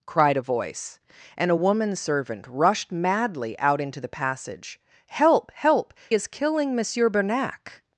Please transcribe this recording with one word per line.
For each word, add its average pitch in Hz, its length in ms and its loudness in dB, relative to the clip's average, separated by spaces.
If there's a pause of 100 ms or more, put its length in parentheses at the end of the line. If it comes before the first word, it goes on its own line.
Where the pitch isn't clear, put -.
cried 147 320 4
a 131 40 0
voice, 120 580 -6 (380)
and 175 140 0
a 175 40 6
woman 202 420 2
servant 131 520 -4
rushed 156 440 2
madly 180 680 -4
out 143 220 2
into 139 200 -8
the 127 80 -10
passage. - 720 -8 (300)
'Help, 302 440 4
help; 294 400 2 (220)
is 202 120 0
killing 294 480 -2
Monsieur 233 360 0
Bernac!' 208 720 -2 (160)